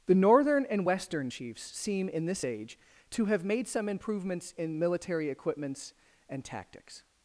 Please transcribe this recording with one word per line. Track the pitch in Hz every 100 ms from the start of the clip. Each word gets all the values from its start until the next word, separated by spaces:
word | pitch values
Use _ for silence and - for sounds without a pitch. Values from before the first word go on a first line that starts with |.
| -
The |
northern | 185 190 254 285 285
and | 262 208
western | 180 185 - 160 127
chiefs | - 120 110
seem | - - - 196 185
in | 160 165
this | 190
age | 135 107 107 - _ - _
to | - 208
have | 208
made | 190 226 240
some | 240 208
improvements | 196 - 208 185 175 -
in | - 160 156
military | 175 175 - 165 151
equipments, | 135 165 147 143 139 - _ _ _ -
and | 135
tactics. | - 107 92 - - - _ _